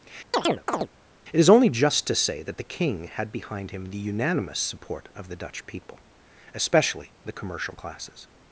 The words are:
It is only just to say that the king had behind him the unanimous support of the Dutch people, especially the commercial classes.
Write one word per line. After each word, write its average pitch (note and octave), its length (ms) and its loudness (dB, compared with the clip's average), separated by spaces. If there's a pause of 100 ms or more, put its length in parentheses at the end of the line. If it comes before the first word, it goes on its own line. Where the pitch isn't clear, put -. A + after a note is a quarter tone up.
(1300)
It D#3 60 6
is E3 100 10
only A#3+ 180 10
just C#3 380 2
to - 80 0
say D2+ 300 -2
that - 120 -8
the - 80 -8
king F#2+ 440 -2
had A2 220 -6
behind G2+ 420 -8
him F#2+ 180 -8
the G2+ 80 -8
unanimous G#2 600 -2
support - 560 -8
of F2+ 140 -14
the F2+ 80 -8
Dutch F2 300 -12
people, - 340 -14 (540)
especially - 580 0 (140)
the G#2+ 60 -8
commercial F2 440 -8
classes. - 540 -14 (220)